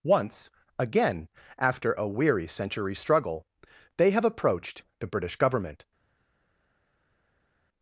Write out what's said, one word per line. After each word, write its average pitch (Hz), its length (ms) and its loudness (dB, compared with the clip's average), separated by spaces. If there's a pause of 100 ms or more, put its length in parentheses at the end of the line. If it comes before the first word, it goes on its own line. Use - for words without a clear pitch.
Once, 143 460 2 (300)
again, 123 500 0 (300)
after 127 340 0
a 107 140 -2
weary 104 400 2
century 98 480 -6
struggle, 82 500 0 (520)
they 180 120 6
have 214 160 2
approached 120 560 0 (160)
the - 80 -6
British 90 300 -6
government. 110 500 -2 (2000)